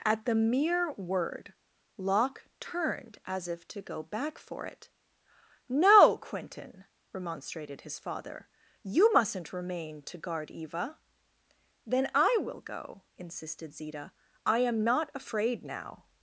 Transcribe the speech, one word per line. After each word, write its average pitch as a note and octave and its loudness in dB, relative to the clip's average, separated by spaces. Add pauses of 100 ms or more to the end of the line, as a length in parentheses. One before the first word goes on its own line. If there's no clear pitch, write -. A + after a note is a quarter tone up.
At A3 0
the A3+ 2
mere D4 2
word F3+ -4 (440)
Locke G3+ 0 (120)
turned - -6
as F#3 -6
if E3+ -6
to G3+ -8
go D#3 -8
back B3 -6
for - -10
it. - -14 (800)
"No, E4 8
Quentin," - -10 (280)
remonstrated D#3 -8
his - -12
father. - -8 (340)
"You D4+ 6
mustn't G3 2
remain F3 -6
to - -10
guard D#3+ -6
Eva." E3+ -8 (840)
"Then B3+ 0
I F#4+ 4
will B3+ -4
go," - -10 (140)
insisted D#3+ -10
Zita. D3+ -10 (320)
"I A3+ 4
am A#3 2
not B3+ 2
afraid A3+ -2
now. - -10 (140)